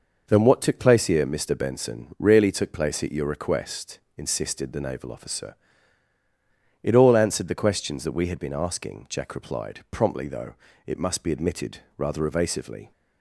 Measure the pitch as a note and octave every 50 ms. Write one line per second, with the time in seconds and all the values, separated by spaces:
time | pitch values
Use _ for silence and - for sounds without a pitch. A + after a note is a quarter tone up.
0 | _ _ _ _ _ _ G#2+ G#2 A2 B2+ - - - - - _ - B2+ B2 A2
1 | - - E2+ D2+ C#2+ C2 D2+ D2 - - D2 - - C2+ B1+ - - A1+ A1+ A1+
2 | A#1 - - _ - G2+ G#2+ A2 G#2+ G2 - - G2+ - - - D#2 D2 D2 -
3 | - - - D2+ D2 D2 D2 - - - E2 B1 - - - - - - - _
4 | _ _ _ - D2 - - - D#2 - - - C#2+ C2 C2+ D2 C#2 C2+ C2 A#1+
5 | - B1 A1+ - - - - - - G1+ - _ _ _ _ _ _ _ _ _
6 | _ _ _ _ _ _ _ _ _ _ _ _ _ _ _ _ - G#2+ G#2+ B2
7 | C3 B2+ A#2+ A2 A2 G2+ - - F#2+ D#2+ F2+ - - G#2 F#2 - - - D2+ C2+
8 | C#2 D#2+ C#2+ D#2+ F2+ F2 F2+ - - C#2 C#2 D2 E2+ F2 - - - - G1+ G1+
9 | A1 _ - - C2 - - - - - C#2 A#1 G#1+ G#1 - - - _ - -
10 | A#2+ G2 - C2 C#2 D2 C2 A#1 A#1+ - - _ _ _ _ _ _ - - -
11 | E2 F#2 - - - E2+ D2 B1+ D#2+ F2 E2 - - G#1+ - - _ _ _ -
12 | C#2 D2 D2+ C#2+ D#2 D2+ D2+ E2+ F2 - - D2+ B1 - A1 G#1 G#1 - _ _
13 | _ _ _ _